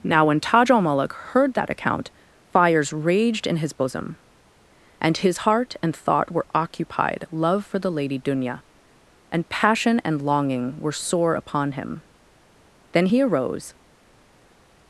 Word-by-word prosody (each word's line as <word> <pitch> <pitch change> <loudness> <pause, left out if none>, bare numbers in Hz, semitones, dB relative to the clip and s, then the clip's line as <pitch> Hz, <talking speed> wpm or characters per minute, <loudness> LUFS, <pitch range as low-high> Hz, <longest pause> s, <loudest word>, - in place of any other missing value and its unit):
Now 155 -1 +5
when 150 0 +3
Taj 240 - +5
al 235 -4 +6
Muluk 140 -5 0
heard 260 +1 +1
that - - -2
account, - - -3 0.4
fires 165 -5 +4
raged 195 +8 +1
in - - 0
his 155 -3 -4
bosom 130 -2 -5 0.9
and 160 0 +3
his 185 -4 +1
heart 225 +4 +1
and 165 -3 -2
thought - - 0
were - - -2
occupied - - -2
love 165 +5 0
for 200 - -4
the 190 -1 -2
Lady 140 -4 -4
Dunya; 130 -2 -4 0.7
and 165 0 -3
passion 230 +2 +3
and 155 -2 -1
longing 135 -3 -1
were 155 - -3
sore 170 +2 0
upon 145 -1 -3
him. - - -10 0.9
Then 175 +2 +4
he 235 +7 +3
arose 275 - -2
165 Hz, 145 wpm, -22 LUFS, 145-205 Hz, 0.9 s, al